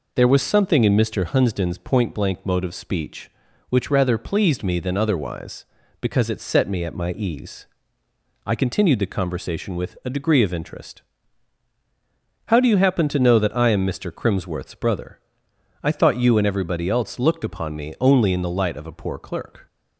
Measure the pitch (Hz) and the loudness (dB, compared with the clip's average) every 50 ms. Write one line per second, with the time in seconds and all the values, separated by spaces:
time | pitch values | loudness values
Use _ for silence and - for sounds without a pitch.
0 | _ _ _ - 123 123 135 139 - - - 208 196 - 170 135 113 104 101 104 | _ _ _ 2 4 4 4 2 2 2 2 2 2 2 2 4 4 4 4 4
1 | 110 - - 101 90 - - 131 131 117 - - 92 90 87 - _ - 135 127 | 2 2 0 -4 -4 0 2 2 2 2 2 0 -2 -2 -2 -6 _ 0 0 0
2 | 120 85 - 107 101 95 95 - _ 98 92 92 87 87 - - - _ 98 85 | 0 0 -2 -2 -2 -2 -2 -2 _ -2 -2 0 -2 -4 -8 -10 -8 _ -4 -4
3 | 76 - - - - _ _ _ _ _ _ _ _ _ - 127 - - 143 139 | -4 -6 -10 -18 -20 _ _ _ _ _ _ _ _ _ -2 -2 0 2 0 2
4 | 135 127 117 110 - - 196 214 214 180 135 - - 92 90 87 80 92 92 98 | 2 2 0 -2 -2 -2 0 2 2 2 0 0 -2 -2 -2 0 -2 -2 0 0
5 | 110 107 98 80 71 60 52 50 50 - - - - _ _ _ _ _ _ _ | 0 0 0 -2 -4 -6 -8 -10 -12 -12 -14 -16 -18 _ _ _ _ _ _ _
6 | - 120 - 139 117 110 107 - - - - 147 - 90 98 87 85 82 - 90 | -6 -2 0 0 0 0 -2 -6 -6 0 0 0 2 2 -2 -2 -4 -4 -4 -4
7 | 85 87 92 107 107 90 78 65 - - - - - _ _ _ _ _ _ _ | -4 -4 -4 -4 -4 -6 -6 -6 -10 -14 -16 -18 -20 _ _ _ _ _ _ _
8 | _ _ _ _ _ _ _ _ _ - 110 - - 123 - - 208 185 135 101 | _ _ _ _ _ _ _ _ _ -6 -2 -2 -2 -2 2 2 4 4 4 2
9 | 101 - - - 92 90 87 87 - - 82 78 - - 90 87 90 - - - | 0 -2 -2 -2 -2 -2 -2 -4 -4 -4 -6 -4 -4 -6 -4 -4 -4 -6 -8 -10
10 | _ 127 131 139 139 165 156 135 107 87 90 82 80 - - - - - - - | _ -8 -8 -4 0 2 4 4 4 2 0 -6 -6 -8 -12 -16 -14 -16 -20 -20
11 | _ _ _ _ _ _ _ _ _ _ _ _ _ _ _ _ _ _ _ _ | _ _ _ _ _ _ _ _ _ _ _ _ _ _ _ _ _ _ _ _
12 | _ _ _ _ _ _ _ _ _ - 226 247 254 247 214 185 190 190 - - | _ _ _ _ _ _ _ _ _ 2 2 4 4 4 4 4 2 2 2 0
13 | 160 143 - 139 127 123 120 110 104 104 - 120 120 120 107 98 95 95 90 - | -2 0 2 2 4 6 6 4 4 0 0 0 2 2 2 2 0 0 -2 -4
14 | - 90 - - - 120 101 95 82 92 80 69 - - - _ - 117 107 80 | -8 -10 -10 -2 0 0 0 0 -2 -4 -6 -6 -8 -10 -12 _ -2 -2 -2 -2
15 | - - - _ _ _ _ _ _ _ _ _ _ _ _ _ - 147 156 - | -6 -14 -18 _ _ _ _ _ _ _ _ _ _ _ _ _ -4 -4 0 2
16 | - 151 101 123 123 123 117 107 101 104 95 98 92 82 90 85 85 90 107 123 | 2 2 2 4 4 4 4 4 2 2 0 -2 -2 -2 -2 -2 -2 -2 0 -2
17 | 113 - - - 120 156 165 - - 98 - - 82 78 76 76 73 76 - _ | -2 -4 -6 0 0 0 0 0 -6 -8 -6 -6 -6 -6 -4 -6 -8 -8 -6 _
18 | 127 131 139 131 113 95 92 90 90 87 87 95 95 90 76 71 76 80 78 - | 2 4 4 6 4 2 2 0 -2 -2 -2 -2 -2 -2 -4 -6 -10 -12 -14 -8
19 | - 87 71 - - - 175 156 - - _ - - _ _ _ _ _ _ | -8 -8 -8 -8 -8 -8 -8 -8 -8 -12 _ -20 -20 _ _ _ _ _ _